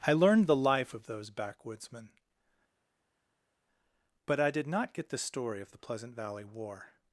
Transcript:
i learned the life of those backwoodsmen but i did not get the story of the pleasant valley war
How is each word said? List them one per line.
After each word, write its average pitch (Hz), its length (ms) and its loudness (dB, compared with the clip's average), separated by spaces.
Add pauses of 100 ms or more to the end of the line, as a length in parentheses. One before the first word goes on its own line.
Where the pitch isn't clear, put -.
i 151 80 4
learned 190 340 6
the 156 80 6
life 135 400 2
of 107 100 -14
those 107 240 -10
backwoodsmen 107 800 -10 (2250)
but 143 140 2
i 147 100 4
did 143 180 -2
not 202 260 -4
get - 160 -10
the 131 80 -4
story 117 420 -6
of 98 120 -14
the - 60 -20
pleasant 117 380 -10
valley 104 300 -8
war 104 480 -12 (180)